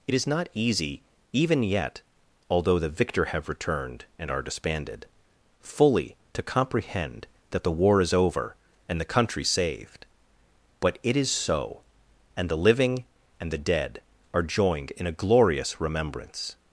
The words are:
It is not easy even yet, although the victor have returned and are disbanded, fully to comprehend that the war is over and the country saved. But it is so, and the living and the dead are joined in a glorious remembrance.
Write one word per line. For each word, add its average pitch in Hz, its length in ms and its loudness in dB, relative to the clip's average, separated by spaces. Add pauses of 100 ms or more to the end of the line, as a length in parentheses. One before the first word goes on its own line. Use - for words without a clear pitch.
It 143 60 0
is 135 140 0
not 160 260 -2
easy 98 500 -2 (300)
even 151 300 2
yet, 95 380 -2 (480)
although 90 300 4
the 80 100 0
victor 82 360 0
have - 220 -6
returned 69 580 -6 (140)
and 80 100 -8
are 67 120 -2
disbanded, 76 640 -6 (560)
fully 113 560 2 (160)
to - 80 -4
comprehend 98 880 -2 (240)
that 95 120 -2
the 90 80 2
war 95 300 6
is 87 120 2
over 87 420 2 (320)
and 87 120 -4
the 78 60 -2
country 113 380 0
saved. 78 600 -4 (760)
But - 220 0
it 120 120 0
is 139 160 0
so, - 500 -2 (540)
and 90 140 -2
the 82 80 0
living 123 480 2 (340)
and 85 120 -6
the 80 60 -2
dead 73 440 -2 (320)
are 87 100 2
joined 80 480 0
in - 160 -6
a 87 40 -2
glorious 92 680 2
remembrance. 78 760 -6 (180)